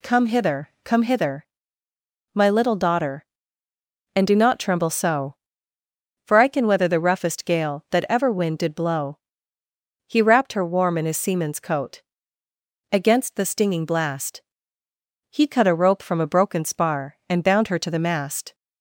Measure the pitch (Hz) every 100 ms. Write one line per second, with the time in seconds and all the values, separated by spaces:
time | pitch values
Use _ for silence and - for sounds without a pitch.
0 | - 247 233 240 190 139 143 _ - 233
1 | 233 254 151 139 _ _ _ _ _ _
2 | _ _ _ 208 202 208 240 202 175 170
3 | 147 139 _ _ _ _ _ _ _ _
4 | _ - 190 202 233 - - 175 165 -
5 | 180 147 139 - _ _ _ _ _ _
6 | _ _ - 214 269 285 226 196 175 170
7 | 175 190 170 - - 170 151 143 _ 180
8 | - 240 262 185 170 160 165 151 170 165
9 | 139 143 _ _ _ _ _ _ _ _
10 | _ 226 220 240 262 208 175 180 180 165
11 | 160 156 - 185 156 151 - 151 131 -
12 | _ _ _ _ _ _ _ _ _ 202
13 | 214 247 - - 190 - 202 170 160 165
14 | 156 135 - - _ _ _ _ _ _
15 | _ _ _ - 294 247 196 170 185 196
16 | - 170 156 180 196 170 156 - 165 143
17 | 139 _ _ 175 180 202 220 175 170 165
18 | 170 165 143 - - _ _ _